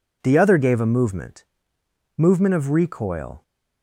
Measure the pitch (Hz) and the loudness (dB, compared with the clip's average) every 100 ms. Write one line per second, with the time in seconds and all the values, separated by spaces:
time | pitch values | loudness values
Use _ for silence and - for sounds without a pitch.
0 | _ _ 131 147 202 175 127 120 113 123 | _ _ 0 2 4 4 2 0 0 0
1 | 120 92 60 - _ _ _ _ _ _ | -2 -4 -12 -18 _ _ _ _ _ _
2 | _ - 165 180 196 180 139 156 175 - | _ 0 2 2 0 -2 -2 -2 -2 -6
3 | 104 85 64 71 _ _ _ _ | -8 -8 -10 -16 _ _ _ _